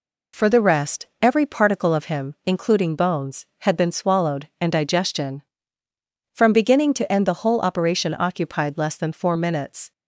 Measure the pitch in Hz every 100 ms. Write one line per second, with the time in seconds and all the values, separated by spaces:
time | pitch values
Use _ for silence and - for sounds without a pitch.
0 | _ _ _ - 214 240 208 151 147 -
1 | - _ 233 302 294 - 208 196 175 156
2 | - 147 135 - - 185 - 208 170 151
3 | 180 156 135 - - _ 208 170 175 -
4 | 190 190 160 139 - _ 170 156 147 175
5 | 185 - 139 139 _ _ _ _ _ _
6 | _ _ _ - 226 226 220 269 294 269
7 | 226 202 190 170 220 233 185 180 165 180
8 | 165 156 180 - 170 - 147 151 156 -
9 | 160 - 180 165 170 160 135 - - _